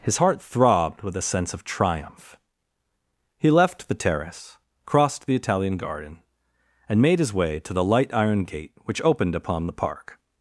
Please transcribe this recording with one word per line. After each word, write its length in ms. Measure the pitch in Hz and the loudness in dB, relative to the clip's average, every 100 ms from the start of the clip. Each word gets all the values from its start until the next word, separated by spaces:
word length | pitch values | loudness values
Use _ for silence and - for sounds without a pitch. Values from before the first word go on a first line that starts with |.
His 160 | - - | -4 2
heart 260 | 180 170 | 0 0
throbbed 600 | - 120 127 92 80 - | -6 2 4 4 0 -4
with 160 | 101 92 | -8 -6
a 40 | |
sense 320 | - 95 87 | -4 -2 -4
of 120 | 92 - | -8 -12
triumph. 720 | - 95 80 76 - - - _ _ _ _ _ _ _ _ _ _ | -2 0 0 -8 -18 -20 -20 _ _ _ _ _ _ _ _ _ _
He 140 | 156 | 4
left 380 | 160 180 - - | 4 2 -2 -8
the 40 | |
terrace, 640 | - 95 76 78 - - _ _ _ | -2 0 -2 -6 -16 -20 _ _ _
crossed 400 | - 147 143 - | 0 2 2 -2
the 100 | - | -4
Italian 400 | 127 - 98 98 95 | -2 0 -2 -2 -4
garden, 420 | 85 76 76 80 _ _ _ _ _ _ - | -6 -10 -12 -18 _ _ _ _ _ _ -2
and 140 | 107 | 2
made 180 | 143 175 | 4 2
his 140 | 139 | 0
way 260 | 98 82 78 | 0 -2 -4
to 120 | - | -4
the 100 | 92 | -2
light 300 | 92 117 135 | 2 2 2
iron 300 | 117 107 101 | 0 0 0
gate 300 | 90 76 78 _ | -2 -8 -14 _
which 160 | - 104 | -8 -2
opened 340 | 160 - 90 | 0 2 0
upon 300 | 82 - 82 | -2 -4 -4
the 80 | 82 | -4
park. 460 | - 80 73 - - _ _ | -4 -6 -6 -18 -20 _ _